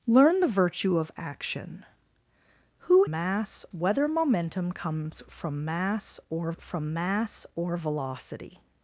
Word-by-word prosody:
Learn 275 Hz, +10 st, +8 dB
the 365 Hz, -, +5 dB
virtue 190 Hz, -, +2 dB
of 160 Hz, -1 st, -1 dB
action. -, -, -7 dB, 1.0 s
Who 370 Hz, +1 st, +8 dB
mass 190 Hz, +6 st, -2 dB
whether 200 Hz, -, +1 dB
momentum 190 Hz, -, +1 dB
comes 155 Hz, -3 st, -5 dB
from 145 Hz, -3 st, -6 dB
mass 185 Hz, +6 st, -2 dB
or 165 Hz, +1 st, -2 dB
from 155 Hz, -3 st, -5 dB
mass 195 Hz, +7 st, -2 dB
or 170 Hz, +1 st, -2 dB
velocity? 150 Hz, -6 st, -6 dB
175 Hz, 115 wpm, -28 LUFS, 160-215 Hz, 1.0 s, Learn